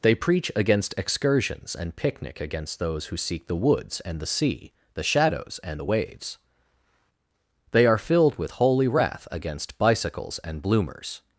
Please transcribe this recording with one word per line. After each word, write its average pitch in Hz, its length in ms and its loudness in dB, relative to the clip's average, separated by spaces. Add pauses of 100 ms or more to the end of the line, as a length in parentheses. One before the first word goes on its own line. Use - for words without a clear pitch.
They 113 140 6
preach 175 400 0
against 104 420 2
excursions - 760 -2
and 85 200 -6
picnic - 460 -6
against 78 380 -6
those 80 280 -4
who - 100 -8
seek - 300 -6
the 87 80 -2
woods 123 460 0
and 82 180 -8
the 76 60 -6
sea, - 480 -2 (220)
the 78 80 -6
shadows - 600 0
and 76 180 -8
the 76 80 -8
waves. - 540 -4 (1300)
They 120 160 6
are 113 100 6
filled 160 400 4
with 78 140 -4
holy 131 360 4
wrath 123 440 0
against 78 480 -8
bicycles - 600 0
and 80 220 -8
bloomers. 95 600 0 (180)